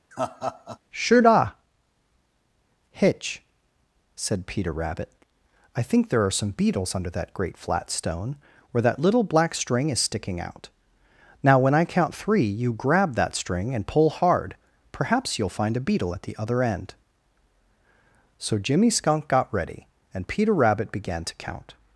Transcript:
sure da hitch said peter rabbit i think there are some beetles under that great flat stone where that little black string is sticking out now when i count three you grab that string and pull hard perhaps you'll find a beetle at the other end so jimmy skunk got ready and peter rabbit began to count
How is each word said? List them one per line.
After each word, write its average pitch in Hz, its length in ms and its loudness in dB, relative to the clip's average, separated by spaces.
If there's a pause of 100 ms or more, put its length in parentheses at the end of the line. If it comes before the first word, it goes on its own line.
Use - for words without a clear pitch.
(920)
sure - 300 4
da 220 300 6 (1400)
hitch - 520 0 (720)
said 95 320 -4
peter 87 260 -4
rabbit 80 380 -6 (640)
i 120 80 -2
think 233 280 0
there 113 140 4
are 98 60 2
some 101 200 -4
beetles 110 440 -2
under 90 160 -4
that 85 240 -8
great 87 220 -6
flat - 340 -4
stone 95 460 -6 (340)
where 120 120 0
that 117 180 2
little 208 240 4
black 165 300 2
string 135 360 -2
is 127 80 -2
sticking - 400 -4
out - 300 -12 (760)
now 135 160 8
when 135 160 4
i 165 120 4
count 165 280 0
three 202 300 2
you 113 280 0
grab 147 440 0
that 95 180 0
string 98 400 -4
and 104 140 -4
pull 156 220 4
hard - 460 0 (360)
perhaps - 460 -2
you'll 101 100 -2
find 107 280 -2
a 123 40 -2
beetle 131 340 -2
at 87 80 -10
the - 140 -12
other 120 260 -2
end 101 320 -4 (1400)
so - 200 -2
jimmy 147 320 2
skunk 156 360 0
got 131 260 0
ready - 360 -6 (240)
and 90 160 -6
peter 214 260 0
rabbit 110 380 2
began 87 320 -6
to - 120 -10
count - 380 -12 (220)